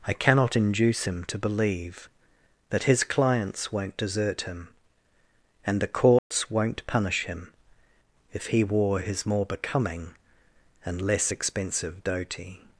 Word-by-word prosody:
I - - 0
cannot 130 -3 +5
induce 110 +1 +3
him 90 -2 -4
to 105 - -6
believe 100 -4 -2 0.6
that - - -1
his 130 -2 +5
clients 125 -10 +1
won't 100 -2 -5
desert 105 -1 -2
him 85 -2 -11 1.0
and 100 0 0
the 100 - -1
courts 125 0 +4
won't 110 +1 -1
punish 100 -6 0
him 90 0 -10 0.8
if - - -7
he 115 -1 +3
wore 100 -2 +1
his 100 +1 -4
more 105 -1 0
becoming 85 - -3 0.7
and 90 +1 -5
less 100 +1 +2
expensive 95 -1 -3
dhoti. 90 0 -6
100 Hz, 130 wpm, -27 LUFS, 95-110 Hz, 1.0 s, cannot